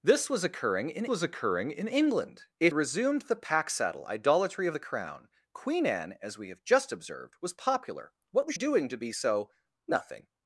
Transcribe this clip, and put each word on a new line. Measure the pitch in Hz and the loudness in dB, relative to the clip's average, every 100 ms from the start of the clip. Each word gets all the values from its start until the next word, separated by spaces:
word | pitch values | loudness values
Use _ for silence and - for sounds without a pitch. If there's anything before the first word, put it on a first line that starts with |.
This | 151 285 - | 6 6 4
was | 247 | 0
occurring | 175 - 117 95 139 | -2 0 0 0 -2
in | - 170 | -4 -2
was | 208 | -2
occurring | 165 - 110 90 117 | -2 -2 0 0 -2
in | - 214 | -4 -2
England. | 277 302 196 67 - - _ | 2 4 2 -2 -12 -20 _
It | 170 | 2
resumed | 151 139 147 262 285 | 4 0 0 0 0
the | - 214 | -2 -6
pack | - 156 - | 0 0 0
saddle, | - 95 71 | -2 -2 -4
idolatry | - 107 131 165 190 - 180 | -8 0 4 4 2 0 -2
of | |
the | 151 | -2
crown. | - 120 82 73 60 _ _ | -6 -6 -6 -12 -18 _ _
Queen | - - 349 | -8 -2 0
Anne, | 262 95 82 98 | 2 0 -4 -10
as | 104 104 | -12 -10
we | 95 | -12
have | 92 | -12
just | - 262 - | 4 4 4
observed, | 98 - 65 123 _ | -10 -10 -14 -14 _
was | 175 | -10
popular. | - - 262 - 76 - _ _ | -4 -2 -2 -4 -12 -14 _ _
What | 233 320 | 0 0
was | |
doing | 180 277 254 131 | -2 2 2 0
to | 120 | -6
be | 117 | -6
so? | 110 123 104 104 _ _ _ - | -2 0 0 -2 _ _ _ -2
Nothing. | - - - _ _ | -2 -2 -16 _ _